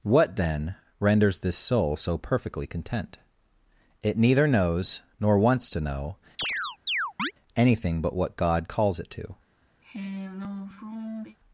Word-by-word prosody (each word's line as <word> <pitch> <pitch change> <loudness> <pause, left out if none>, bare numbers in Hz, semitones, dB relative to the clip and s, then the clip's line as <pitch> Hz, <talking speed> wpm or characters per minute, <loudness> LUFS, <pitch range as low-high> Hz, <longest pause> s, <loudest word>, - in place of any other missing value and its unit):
What, - - +5
then, 80 +1 -2 0.3
renders 105 -1 +4
this 90 -2 -2
soul 75 0 +3
so 85 +2 -2
perfectly 70 -1 -4
content? 85 +1 -7 0.8
It 105 -1 0
neither 130 +6 +6
knows, 90 -8 +2 0.2
nor 105 -1 +4
wants 120 +4 +3
to 85 - -2
know, 70 -1 -6 1.4
anything 110 -9 +3
but 85 - -2
what 90 0 -2
God 85 -2 0
calls 105 -5 0
it - - -12
to. - - -11
90 Hz, 115 wpm, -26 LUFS, 80-105 Hz, 1.4 s, neither